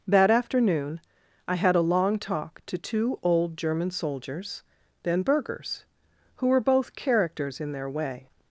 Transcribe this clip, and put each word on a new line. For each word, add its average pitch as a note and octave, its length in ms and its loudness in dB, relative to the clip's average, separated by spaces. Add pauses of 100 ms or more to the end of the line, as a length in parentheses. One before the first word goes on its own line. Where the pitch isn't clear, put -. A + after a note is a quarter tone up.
That F#3+ 240 6
afternoon F#3+ 680 2 (480)
I F3+ 80 0
had F3+ 200 2
a F3 60 4
long F#3 360 2
talk D#3+ 480 -6
to - 120 -6
two A3+ 440 -2
old E3+ 340 2
German D#3+ 360 -2
soldiers, D3 720 -8 (400)
then F3 180 0
burghers, - 640 -4 (520)
who B3+ 100 -2
were C4 120 4
both C4 360 0
characters E3+ 680 -2
in D3 100 -6
their C#3 180 -6
way. C3+ 420 -6 (180)